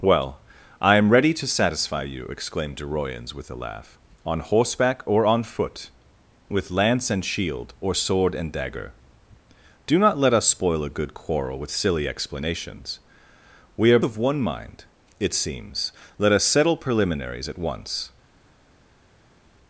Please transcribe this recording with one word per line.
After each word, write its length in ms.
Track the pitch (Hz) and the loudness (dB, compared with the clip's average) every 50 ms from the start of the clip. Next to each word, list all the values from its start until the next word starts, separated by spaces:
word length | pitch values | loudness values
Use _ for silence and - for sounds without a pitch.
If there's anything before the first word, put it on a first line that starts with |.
| - | 6
"Well, 380 | 196 196 104 67 65 65 - - - - - - - - _ | 6 4 4 4 -4 -8 -14 -20 -20 -20 -20 -20 -20 -8 _
I 140 | - 98 104 | 4 6 6
am 160 | 107 107 104 | 6 6 6
ready 200 | 117 127 135 156 160 | 6 6 6 4 0
to 100 | - 143 | 0 -4
satisfy 600 | 127 - - 104 87 78 76 - - 80 73 69 | -4 0 0 0 0 0 -2 -4 -4 -4 -6 -6
you," 200 | 69 67 64 60 | -6 -8 -10 -10
exclaimed 520 | - 65 - - - - 87 76 73 69 | -10 -10 -10 -12 -6 -6 -4 -4 -4 -8
De 80 | - 73 | -10 -8
Royans, 500 | 71 76 76 71 65 64 60 60 60 71 | -4 -4 -4 -4 -4 -8 -10 -12 -12 -12
with 160 | 69 65 - | -12 -12 -12
a 40 | 64 | -10
laugh, 440 | 62 62 57 52 53 - - - _ _ _ - _ _ | -10 -10 -10 -10 -12 -16 -20 -20 _ _ _ -20 _ _
"on 140 | 82 82 80 | -4 -4 -4
horseback 640 | 78 - 104 110 120 - - - 127 127 127 - - | -2 2 2 2 2 2 0 0 0 0 0 -4 -2
or 220 | - 104 107 110 | 0 2 4 4
on 160 | 104 113 117 113 | 4 2 2 0
foot, 480 | - - - 156 - - - - - _ _ _ _ _ _ _ _ _ _ _ _ | -4 -4 -4 -4 -4 -4 -14 -18 -18 _ _ _ _ _ _ _ _ _ _ _ _
with 220 | 101 98 90 - | -2 -2 -2 -2
lance 400 | 90 95 101 113 123 127 - - | 0 2 2 2 2 0 0 -2
and 120 | 107 95 87 | -4 -2 -2
shield, 520 | - - 104 95 80 69 62 60 - - _ | -4 -4 -2 -2 -4 -4 -6 -10 -12 -14 _
or 140 | - 95 90 | -4 -2 -2
sword 400 | - - - 95 95 92 90 - | -2 0 0 2 4 4 2 2
and 180 | 78 85 76 | -2 -6 -4
dagger. 440 | 69 76 67 64 57 55 50 53 - - - - _ _ _ _ - - _ _ - _ _ - _ _ _ | -4 -6 -6 -6 -8 -10 -12 -12 -16 -20 -20 -20 _ _ _ _ -20 -20 _ _ -20 _ _ -20 _ _ _
Do 140 | - 143 180 | 2 2 4
not 180 | 208 214 170 | 4 4 4
let 160 | 143 139 127 120 | 4 4 4 4
us 140 | 107 - | 4 4
spoil 360 | - - - 95 90 82 78 73 | 2 0 2 0 0 2 0 -2
a 60 | 71 | -4
good 240 | - - 76 67 - | -4 -4 -4 -4 -6
quarrel 460 | - - - 82 73 67 64 67 67 | -14 -6 -2 -2 -2 -2 -4 -6 -8
with 100 | 73 - | -8 -8
silly 380 | - - - 101 85 78 73 | -6 -2 0 0 0 0 -2
explanations. 920 | 69 65 - - - 73 69 71 82 85 - - - 50 50 - - - - _ _ - _ _ _ - _ _ - - - - _ _ | -4 -4 -6 -8 -8 -8 -6 -4 -4 -6 -6 -8 -12 -14 -14 -12 -14 -14 -14 _ _ -20 _ _ _ -20 _ _ -20 -20 -20 -20 _ _
We 160 | - 107 117 120 | 4 6 6 6
are 60 | 117 | 6
of 140 | - 135 107 | 4 0 -2
one 240 | 107 117 135 147 147 | -2 -2 -2 -2 -2
mind, 460 | 120 85 65 57 53 - - - - _ _ _ _ _ _ _ | -2 -4 -4 -6 -12 -16 -18 -20 -20 _ _ _ _ _ _ _
it 140 | 104 87 - | -4 -2 -2
seems; 580 | - - - 69 60 53 52 - - - - _ - - - _ - | -2 -4 -4 -6 -10 -12 -12 -8 -8 -8 -8 _ -16 -20 -20 _ 2
let 140 | 101 104 | 4 4
us 120 | 104 98 - | 4 4 4
settle 340 | - - 143 156 170 165 - | 2 2 4 4 4 2 0
preliminaries 720 | - 131 120 110 101 90 80 71 64 62 62 62 67 78 | -2 0 2 2 2 2 0 -4 -6 -8 -10 -10 -10 -10
at 80 | - - | -8 -6
once." 540 | 85 78 64 52 - - - - - - _ _ _ _ _ _ _ _ _ _ _ _ _ _ _ _ _ _ _ _ _ _ _ _ _ _ _ _ _ _ _ | -6 -6 -6 -6 -10 -10 -10 -10 -10 -12 _ _ _ _ _ _ _ _ _ _ _ _ _ _ _ _ _ _ _ _ _ _ _ _ _ _ _ _ _ _ _